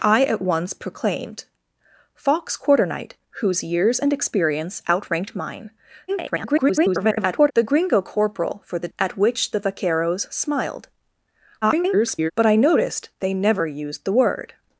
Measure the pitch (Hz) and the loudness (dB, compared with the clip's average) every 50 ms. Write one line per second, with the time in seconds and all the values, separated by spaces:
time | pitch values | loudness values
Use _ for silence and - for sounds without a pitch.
0 | - 214 214 233 269 254 233 208 - 180 165 160 175 185 - _ - - - - | 2 2 2 2 2 0 -2 -2 0 0 0 0 -2 -6 -8 _ -10 -12 -10 -4
1 | - 208 170 - - - 208 - - _ _ _ _ _ _ _ _ _ _ _ | -4 -4 -2 -4 -8 -10 -12 -16 -18 _ _ _ _ _ _ _ _ _ _ _
2 | _ _ _ _ - 277 294 339 - - - - - - 285 277 196 170 143 139 | _ _ _ _ 0 0 0 0 -2 -8 -10 -4 2 2 4 4 4 0 -2 -8
3 | - - - _ _ _ - - - 196 180 - - 165 170 175 185 226 247 - | -10 -12 -16 _ _ _ -8 -2 -2 0 0 -2 -4 -2 0 2 2 2 2 2
4 | 294 285 285 277 - - - 196 170 151 147 151 160 175 - - _ - 175 196 | 0 0 0 0 -4 -2 0 0 0 2 0 -2 -4 -6 -10 -8 _ 0 0 0
5 | - - 170 165 196 - - 180 160 - 127 95 - 214 _ _ _ _ - - | 0 -4 -4 -4 -4 -6 -6 -8 -8 -8 -10 -12 -14 -18 _ _ _ _ -20 -18
6 | _ - 392 381 - - - - - 226 285 311 254 285 - 294 330 392 - - | _ -6 -4 -4 -4 -4 -6 -6 -2 0 0 2 2 2 4 4 2 2 2 2
7 | 185 214 - 220 196 185 180 - 294 294 - 233 233 214 269 311 359 359 285 202 | 0 0 0 2 -2 -2 2 2 2 4 4 0 2 2 2 2 2 2 2 0
8 | 185 - - 208 214 208 208 - 170 - - 208 _ _ - 170 - 170 _ - | 0 0 -2 0 0 0 0 -4 -4 -4 -4 -8 _ _ -6 -6 -6 -8 _ -4
9 | 196 185 - 202 196 226 247 - - - - 202 - 196 190 - - 175 165 160 | -4 -4 0 2 2 2 2 0 -6 -4 -4 -2 -2 -4 -4 -2 -2 0 0 2
10 | 165 170 175 196 - - - - - 294 294 262 180 - - - - _ _ _ | 0 0 -2 -4 -6 -8 -8 -6 -4 -2 -2 -2 -2 -4 -6 -10 -14 _ _ _
11 | _ _ _ _ _ _ _ _ _ _ _ _ 220 214 277 339 359 381 403 196 | _ _ _ _ _ _ _ _ _ _ _ _ 2 2 4 4 2 2 2 2
12 | 233 240 - - 156 165 _ - 220 214 214 214 247 311 349 269 190 - - - | 0 0 -2 -2 -2 -2 _ 2 4 4 6 6 6 4 4 2 2 0 -4 -8
13 | - - _ _ - 190 196 190 190 214 214 185 165 156 143 147 147 147 147 - | -12 -14 _ _ -4 -2 -2 0 2 2 2 2 -2 -4 -4 -6 -6 -8 -8 -6
14 | _ 185 196 247 247 202 - - - - - _ _ _ _ | _ 0 2 2 2 2 0 -4 -10 -14 -18 _ _ _ _